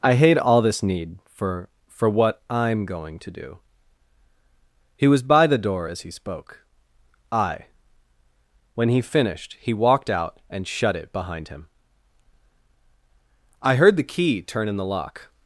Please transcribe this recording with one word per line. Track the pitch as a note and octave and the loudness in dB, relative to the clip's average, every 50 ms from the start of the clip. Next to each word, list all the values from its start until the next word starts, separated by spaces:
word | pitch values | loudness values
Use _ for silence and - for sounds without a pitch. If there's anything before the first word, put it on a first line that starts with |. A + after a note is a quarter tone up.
| - | 4
I | C3 B2 | 4 6
hate | B2+ D#3 E3 E3 | 6 6 6 6
all | D3 - B2 A#2+ A#2+ | 4 4 4 4 6
this | A2 A2 G2+ - | 4 4 0 0
need | - G2 F#2 F2 E2 E2 E2+ F#2+ _ | -2 -2 -2 -2 -4 -8 -12 -18 _
for, | _ _ - G#2 F#2+ F2+ F2+ F2+ _ _ _ _ | _ _ -6 -4 -4 -4 -6 -10 _ _ _ _
for | _ - - A#2 A2 | _ -6 -2 0 0
what | G2+ A2 A2+ A2 - _ _ - | 2 4 2 2 0 _ _ -6
I'm | A#2+ A#2+ A#2 A#2 A2+ G#2+ G2+ | -4 -2 -2 -2 -2 -4 -4
going | F2+ F#2 E2 D#2 D#2 D#2 D#2 | -6 -8 -10 -10 -12 -14 -14
to | - - | -16 -16
do." | F2 - - - - - _ _ _ _ _ _ _ _ _ _ _ _ _ _ _ _ _ _ _ _ _ _ _ _ _ _ _ | -16 -14 -16 -16 -18 -20 _ _ _ _ _ _ _ _ _ _ _ _ _ _ _ _ _ _ _ _ _ _ _ _ _ _ _
He | _ C#3+ | _ 4
was | C#3 C#3+ C3+ B2 | 4 4 2 2
by | C3 D3+ D#3 E3 | 2 4 4 4
the | D#3 C#3+ | 4 2
door | A#2 G2 G#2 F#2+ F2+ E2+ | 0 0 -4 -4 -4 -6
as | D#2+ F2 - | -8 -10 -12
he | - F2+ | -14 -16
spoke; | - - _ G2+ F2+ D2+ - - - - _ _ _ _ _ _ _ _ _ _ _ _ _ _ | -18 -14 _ -10 -12 -10 -14 -18 -20 -20 _ _ _ _ _ _ _ _ _ _ _ _ _ _
I | - A2+ G2+ F2 - - - _ _ _ _ _ _ _ _ _ _ _ _ _ _ _ _ _ _ _ _ _ _ | -2 -2 -2 -2 -4 -8 -14 _ _ _ _ _ _ _ _ _ _ _ _ _ _ _ _ _ _ _ _ _ _
when | A#2 A#2 | -2 0
he | A#2 B2 B2+ | 0 0 0
finished | A#2 - - D3+ B2+ G2+ D#2+ - - - - _ | -2 0 -2 0 0 0 -4 -8 -16 -20 -20 _
he | - B2 A2+ | -6 -6 -2
walked | G#2 A2+ A#2+ C3 C3+ - - | 0 2 2 2 2 0 -4
out | G#2 F2 E2+ - _ _ _ _ | -4 -4 -4 -6 _ _ _ _
and | - G2 F#2 | -12 -10 -10
shut | - - - A#2+ G#2+ F#2 | -10 -6 -2 -2 -2 -2
it | E2 D#2 - | -4 -10 -10
behind | - G2 F2 F2+ E2+ E2 D#2 - | -10 -10 -8 -8 -10 -12 -12 -14
him. | F2+ D#2 D#2 _ _ _ _ _ _ _ _ _ _ _ _ _ _ _ _ _ _ _ _ _ _ _ _ _ _ _ _ _ _ _ _ _ _ _ _ _ _ _ - | -16 -18 -18 _ _ _ _ _ _ _ _ _ _ _ _ _ _ _ _ _ _ _ _ _ _ _ _ _ _ _ _ _ _ _ _ _ _ _ _ _ _ _ 0
I | C3 C3 | 0 2
heard | B2+ E3 G#3 G#3 | 6 6 6 6
the | E3 C#3 | 4 -4
key | - - - F3+ E3 A#2+ F#2 F2+ | -4 -2 0 0 0 0 -2 -4
turn | - - A#2 G#2+ G#2 | -6 -6 -4 -4 -2
in | G2+ | -4
the | G2 F#2+ | -4 -4
lock. | F#2+ G2 F#2 D2 - _ - - _ _ _ _ | -4 -4 -6 -6 -8 _ -20 -20 _ _ _ _